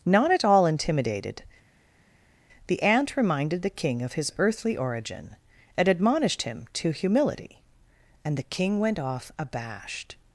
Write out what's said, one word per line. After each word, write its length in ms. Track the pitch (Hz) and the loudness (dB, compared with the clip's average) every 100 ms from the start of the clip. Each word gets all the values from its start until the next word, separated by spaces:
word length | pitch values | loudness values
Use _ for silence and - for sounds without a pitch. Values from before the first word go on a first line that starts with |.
Not 260 | - 196 302 | 4 4 6
at 120 | 359 | 4
all 220 | 214 196 | 6 6
intimidated, 760 | 170 156 - 151 117 104 101 - - - _ _ _ _ _ _ _ _ _ - - | 6 2 0 0 0 -2 -6 -10 -18 -20 _ _ _ _ _ _ _ _ _ -20 -4
the 160 | 185 | 0
ant 320 | 196 233 285 | 2 2 0
reminded 480 | - 214 143 151 180 | 0 0 0 -2 -2
the 60 | 190 | -4
king 340 | - 151 120 | -4 -4 -2
of 100 | 123 | -4
his 200 | - 147 - | -4 -6 0
earthly 400 | 196 220 226 - | 0 0 -4 -4
origin, 600 | 127 117 110 - 78 - _ _ _ - | -4 -6 -8 -12 -14 -20 _ _ _ 0
and 100 | 180 | 2
admonished 560 | 175 214 311 285 - | 4 4 4 0 -2
him 240 | - 117 117 | -8 -8 -10
to 180 | - 165 | -4 -4
humility, 720 | 151 190 226 285 - - - _ _ _ _ _ _ | -2 2 2 2 -2 -12 -20 _ _ _ _ _ _
and 100 | 151 | -4
the 80 | 147 | -4
king 360 | - - 185 208 | -4 -2 0 0
went 180 | 220 202 | 0 -2
off 320 | 131 127 - - | -4 -6 -8 -10
abashed. 760 | 143 123 117 101 - - - - _ | -8 -8 -8 -12 -12 -14 -14 -20 _